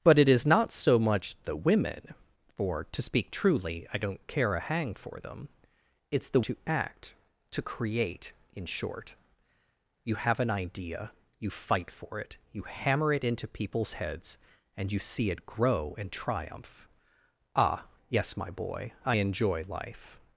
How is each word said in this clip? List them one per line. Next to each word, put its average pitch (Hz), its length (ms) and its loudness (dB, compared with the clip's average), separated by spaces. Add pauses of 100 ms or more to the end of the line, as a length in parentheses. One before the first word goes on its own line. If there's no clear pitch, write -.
But 156 140 10
it 147 100 8
is 127 200 6
not 185 240 6
so - 260 6
much 107 460 2
the 78 120 -4
women, 110 600 0 (400)
for 87 360 -2
to - 100 -2
speak - 280 0
truly, 90 640 0
I - 40 -4
don't 98 300 -4
care 113 280 0
a 82 40 -2
hang 151 360 -4
for - 260 -12
them; - 280 -12 (600)
it's - 180 2
the 131 140 4
to - 140 -2 (100)
act, - 480 -6 (360)
to - 100 -4
create, 110 720 -4 (220)
in 92 100 -10
short. - 520 -8 (920)
You 110 100 0
have 117 240 0
an 120 100 0
idea; 92 640 -6 (280)
you 104 100 -4
fight - 400 -2
for - 280 -12
it, - 200 -12 (160)
you 104 80 -8
hammer 147 500 -2
it 143 100 0
into 120 260 -2
people's 110 480 -4
heads, 78 420 -6 (400)
and 101 160 -2
you 98 60 0
see - 300 2
it - 160 -6
grow 107 520 -2
and 101 120 -8
triumph. - 800 -8 (680)
Ah! 90 300 2 (240)
yes, 104 300 0
my 95 120 -6
boy, 95 440 -8 (100)
I 123 120 0
enjoy 98 540 0
life!" - 520 -12 (180)